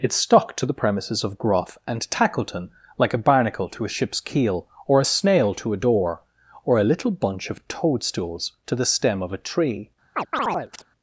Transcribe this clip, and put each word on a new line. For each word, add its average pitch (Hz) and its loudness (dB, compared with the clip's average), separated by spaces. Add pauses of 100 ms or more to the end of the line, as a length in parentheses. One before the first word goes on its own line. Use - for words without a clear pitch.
It 127 -2
stuck - 4
to - -4
the 139 -2
premises 104 -2
of 101 -6
Gruff 95 0
and 113 -6
Tackleton, 101 -2 (260)
like 120 2
a 123 -2
barnacle 113 2
to - -8
a 101 -6
ship's - -4
keel, 107 -2 (200)
or 139 6
a 135 2
snail 139 2
to 110 -4
a 95 -2
door, 98 2 (420)
or 120 4
a 104 4
little 175 0
bunch 98 -4
of - -12
toadstools 104 -4 (140)
to 127 -2
the 123 -2
stem 101 0
of 90 -6
a 95 -8
tree. 110 -2 (1120)